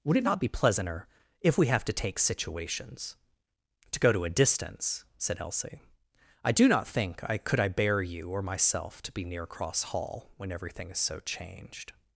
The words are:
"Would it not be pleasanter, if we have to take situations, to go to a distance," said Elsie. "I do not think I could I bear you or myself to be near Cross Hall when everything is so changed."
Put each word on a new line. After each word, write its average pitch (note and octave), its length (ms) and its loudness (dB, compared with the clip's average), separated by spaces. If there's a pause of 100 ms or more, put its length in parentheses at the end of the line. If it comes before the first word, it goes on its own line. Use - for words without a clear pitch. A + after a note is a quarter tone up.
"Would D#3 140 4
it C4 60 2
not F#3+ 160 0
be A#2+ 80 0
pleasanter, F#2+ 600 2 (340)
if - 180 4
we D#3 80 6
have A#2+ 180 0
to A2 80 0
take - 240 -4
situations, - 960 -2 (760)
to - 80 -4
go B2 120 6
to F#2+ 140 0
a E2+ 60 -2
distance," - 760 2 (140)
said - 200 -2
Elsie. - 400 -4 (640)
"I A#2 80 2
do A#3 160 6
not F3 200 4
think F#2+ 420 -2
I A2 80 0
could - 220 0
I G2+ 80 2
bear G#2 340 2
you F2 300 -6
or G2 100 -2
myself F2+ 600 0
to - 80 -10
be G2 120 -6
near E2+ 220 -6
Cross - 380 -4
Hall - 540 -6
when G2 140 -8
everything F2 380 -8
is - 80 -6
so - 220 0
changed." - 760 -12 (220)